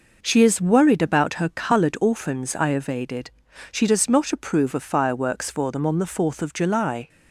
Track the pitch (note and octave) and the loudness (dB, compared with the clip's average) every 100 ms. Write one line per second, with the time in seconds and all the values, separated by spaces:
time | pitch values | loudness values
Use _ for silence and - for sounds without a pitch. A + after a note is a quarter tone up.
0 | _ _ - A3+ A3+ - F3+ A#3+ D4+ G#3 | _ _ 0 4 4 4 2 4 6 4
1 | D#3+ D3+ D3+ - E3 - - F3+ D#3+ - | 2 2 0 -2 -6 -6 0 2 2 2
2 | G#3+ A3+ - C3 B2+ - D3+ C#3 C3+ B2+ | 0 0 -4 -6 -6 -2 0 0 -4 -6
3 | B2 B2 - _ _ - - - G#3+ G#3 | -6 -8 -10 _ _ -20 -12 -2 2 2
4 | - C4 - - - E3 C3+ C#3 - D3+ | 4 2 2 -8 -2 0 0 -2 -2 0
5 | C3 B2 C3 - - D#3 C3+ C#3 D#3 D#3+ | 0 0 -4 -4 -6 -4 -4 -2 -2 -2
6 | F#3 - D#3+ - D3+ - F3+ G#3+ F#3+ A#2+ | -4 -2 -2 -2 -8 -4 -2 -2 -2 -6
7 | A#2+ _ _ | -10 _ _